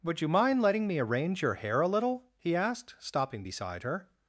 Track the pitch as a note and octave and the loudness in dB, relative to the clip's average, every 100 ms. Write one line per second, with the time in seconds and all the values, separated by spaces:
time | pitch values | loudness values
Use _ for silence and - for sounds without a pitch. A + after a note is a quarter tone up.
0 | E3 E3 D#3 F3+ B3+ C4 G#3+ G#3+ G#3+ E3 | -4 -2 2 4 4 4 4 2 0 0
1 | A2+ A#2+ E3 F#3 C#3 G2 G#2+ A#2+ F3 G3+ | 2 0 0 0 0 0 0 2 2 2
2 | B3 B3+ - _ E3+ E3+ G#3+ A#3+ - - | 0 -4 -10 _ -2 0 0 -4 -12 -16
3 | - C#3+ C3+ A2 F#2 - F#2+ F2+ A#2+ F3 | -4 -2 -2 -4 -8 -6 -6 -6 -4 -6
4 | F#3 _ | -8 _